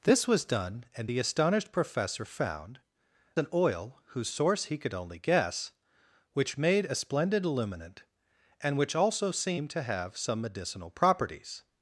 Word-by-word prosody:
This 235 +3 +6
was 215 -10 +4
done, 115 0 -3
and 115 -2 -6
the 120 +2 -1
astonished 165 +10 +2
professor 175 -4 -1
found 95 +12 -5 0.6
an 155 -2 +2
oil, 170 - 0
whose 120 -4 -4
source 195 +7 +2
he 150 -4 -4
could 140 -8 -5
only 90 -2 -8
guess, - - +2 0.6
which 140 0 0
made 185 +7 +4
a - - -3
splendid 180 +8 +1
illuminant 100 - -4 0.6
and 145 -1 0
which 145 +2 +1
also 200 +1 +3
seemed 170 -5 -1
to 165 - -3
have 95 -7 -4
some 115 -2 -2
medicinal 95 -5 -7
properties. - - +1
140 Hz, 150 wpm, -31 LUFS, 110-175 Hz, 0.6 s, This